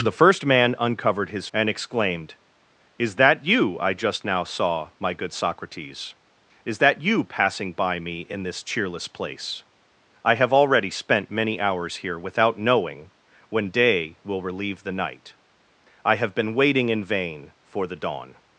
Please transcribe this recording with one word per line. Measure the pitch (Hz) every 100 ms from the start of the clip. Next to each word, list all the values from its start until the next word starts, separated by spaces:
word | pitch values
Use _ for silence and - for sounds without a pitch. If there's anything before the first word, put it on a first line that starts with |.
The | 113 -
first | 175 190 143
man | 127 120 127
uncovered | 117 117 113 98 92
his | 101 -
and | 110 110
exclaimed: | 104 - 120 101 85 78 - _ _ _ _ _ _
"Is | 120 92
that | 135 156 143
you | 240 127 85
I | 92
just | 95 107 -
now | 104 92
saw, | 85 - 92 82 78 _
my | 92
good | 87 92
Socrates? | - 90 82 - - 71 67 - - _ _ _ _ -
Is | 113
that | 139 143
you | 160 220
passing | 110 - 98 - 95
by | 85 92 87
me | 85 85
in | 82 101
this | 92 -
cheerless | - 120 95 92 -
place? | - 85 67 - - _ _ _ _ _ _
I | 113
have | 117 123
already | 135 143 127 98
spent | - - 117 -
many | 104 110 98
hours | 101 92 85 -
here | 95 85
without | 92 117 113 110
knowing | 110 123 85 71 82 _ _ _ _
when | 110 101
day | 117 120 95 80 85
will | 101 98
relieve | 92 92 101 92
the | 98 92
night. | 85 64 - _ _ _ _ _ _ _ 107
I | 107
have | 110
been | 104 110
waiting | 117 143 135 120
in | 110
vain | 95 101 87 76 73 _
for | _ 104 90
the | 85
dawn." | 87 69 64 64 _